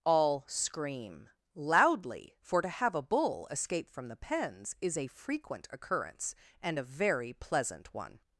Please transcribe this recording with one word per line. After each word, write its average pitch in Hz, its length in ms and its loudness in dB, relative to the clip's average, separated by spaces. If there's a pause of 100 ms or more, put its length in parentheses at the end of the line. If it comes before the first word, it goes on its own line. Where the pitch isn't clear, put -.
All 151 440 4
scream 123 800 -6 (240)
loudly, 170 880 4
for 175 200 2
to 185 80 -4
have 208 260 0
a 147 80 0
bull 208 500 0
escape - 380 -4
from 127 180 -10
the 113 80 -10
pens 135 680 -6
is 165 160 -2
a 135 100 -2
frequent - 640 -8
occurrence, - 640 -6 (260)
and 165 180 -2
a 139 60 -2
very 131 500 0
pleasant 120 640 -2
one. 78 260 -10 (200)